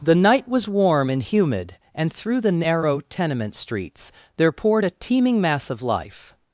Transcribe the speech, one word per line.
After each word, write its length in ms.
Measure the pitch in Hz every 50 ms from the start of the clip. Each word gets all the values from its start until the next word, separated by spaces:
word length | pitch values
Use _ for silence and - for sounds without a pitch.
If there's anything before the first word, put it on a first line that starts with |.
| 147
The 120 | 156 165
night 320 | 175 190 208 247 269 254
was 200 | 247 247 254 196
warm 440 | 208 196 202 196 185 156 143 135 131
and 100 | 131 135
humid, 560 | 113 - 214 214 190 151 113 95 90 87 - _ _ _ _
and 180 | - 160 165
through 300 | - - - 214 247 254
the 100 | 220 208
narrow 500 | 180 165 165 165 165 165 160 151 139 147
tenement 520 | - _ - - 180 156 139 120 110 104 -
streets 580 | - - - 120 104 90 73 _ - - - _ - _ _ _
there 140 | - 160 165
poured 320 | 151 - - 214 214 220
a 80 | 202 175
teeming 520 | _ _ - - 247 262 247 254 240 214
mass 280 | 185 160 151 139 - -
of 120 | 131 107
life. 520 | 127 120 110 87 76 101 - - - - _ _ _ _